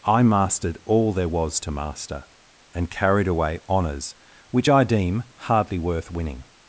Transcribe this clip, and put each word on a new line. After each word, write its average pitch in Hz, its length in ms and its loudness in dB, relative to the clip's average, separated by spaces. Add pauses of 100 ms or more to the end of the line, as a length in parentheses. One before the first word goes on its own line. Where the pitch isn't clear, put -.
I 113 200 4
mastered 98 600 2
all 110 280 2
there 90 160 0
was 80 320 -2
to - 100 -8
master, 73 540 -8 (480)
and 87 160 -4
carried 98 380 2
away 82 320 0 (100)
'honours' 82 460 -2 (340)
which 127 200 0
I 135 160 6
deem 104 400 0 (120)
hardly 107 420 0
worth 82 320 -4
winning. 78 340 -6 (240)